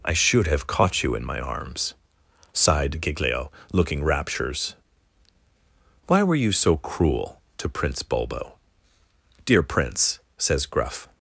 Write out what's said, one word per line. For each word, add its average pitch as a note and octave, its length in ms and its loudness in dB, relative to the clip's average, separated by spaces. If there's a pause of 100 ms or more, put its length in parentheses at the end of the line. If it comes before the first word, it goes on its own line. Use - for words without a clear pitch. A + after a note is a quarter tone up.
"I E2+ 100 -2
should G2+ 340 2
have D2+ 200 0
caught - 360 2
you B1 120 0
in A1+ 80 -6
my B1+ 160 -6
arms," - 540 -8 (600)
sighed D2+ 480 2
Giglio, C2+ 500 -4 (200)
looking E2 320 2
raptures. C#2+ 720 -4 (1300)
"Why F#3+ 160 6
were F3+ 120 4
you A#2+ 160 2
so F2 260 4
cruel B1+ 640 -2 (160)
to - 120 -6
Prince - 340 -4
Bulbo, A#1+ 500 -4 (920)
dear G#2+ 180 6
Prince?" - 560 -2 (180)
says - 280 0
Gruff. - 420 -6 (180)